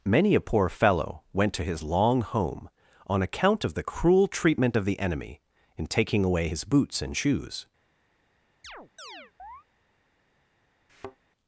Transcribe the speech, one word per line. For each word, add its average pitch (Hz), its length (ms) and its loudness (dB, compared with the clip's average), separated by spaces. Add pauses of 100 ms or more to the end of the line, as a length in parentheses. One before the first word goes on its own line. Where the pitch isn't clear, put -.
Many 165 280 4
a 104 80 6
poor 101 260 2
fellow 92 540 2 (100)
went 101 220 2
to 87 100 -6
his 80 200 -4
long 104 380 2
home 92 480 -4 (360)
on 98 160 0
account 196 440 0
of 85 100 -4
the - 100 -6
cruel 185 440 2
treatment 127 500 0
of 101 100 0
the 101 140 -2
enemy 69 400 -4 (360)
in 80 120 -6
taking 107 360 2
away 85 260 2
his 82 180 -6
boots - 360 0
and 69 140 -8
shoes. - 520 -4 (3750)